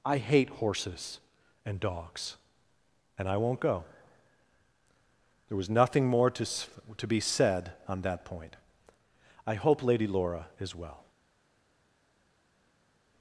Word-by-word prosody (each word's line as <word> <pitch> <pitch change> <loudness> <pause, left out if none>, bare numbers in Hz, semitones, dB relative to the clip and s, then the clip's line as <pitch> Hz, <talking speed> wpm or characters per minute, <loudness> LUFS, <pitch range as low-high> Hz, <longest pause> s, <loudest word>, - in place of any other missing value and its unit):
"I 140 0 +3
hate 135 +2 +5
horses 105 -8 -4 0.5
and 100 -2 -5
dogs, 90 -6 -5 0.8
and 100 -1 -4
I 95 - +1
won't 120 +3 +1
go." - - +1 1.6
There 105 - -5
was 95 +1 -3
nothing 125 +4 +5
more 125 +1 +5
to 120 -2 -4 0.5
to 120 +1 -5
be 110 0 +2
said 90 -3 +2
on 95 -1 -4
that 90 -1 -4
point. 80 -3 -13 0.9
"I 110 - -1
hope 145 +5 +3
Lady 120 -3 +4
Laura 90 -4 -2
is 95 -1 -7
well." 85 -4 -14
105 Hz, 120 wpm, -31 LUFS, 90-125 Hz, 1.6 s, hate